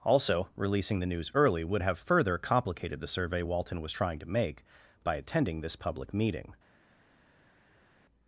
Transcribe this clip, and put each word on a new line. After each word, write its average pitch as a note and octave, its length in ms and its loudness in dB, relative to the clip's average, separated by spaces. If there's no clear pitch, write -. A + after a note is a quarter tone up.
Also, F#2+ 520 4
releasing G2+ 440 2
the F2+ 60 0
news E2+ 300 -2
early A2+ 280 4
would F2+ 200 -2
have F2+ 160 0
further C3+ 380 2
complicated F2+ 640 0
the D#2+ 80 -4
survey F2 360 0
Walton F2 400 -2
was D#2 100 -8
trying E2+ 300 -2
to E2 100 -12
make G2 340 -2
by E2 120 0
attending D#2+ 460 -2
this D#2+ 140 -4
public D#2 380 -6
meeting. G#2 400 -2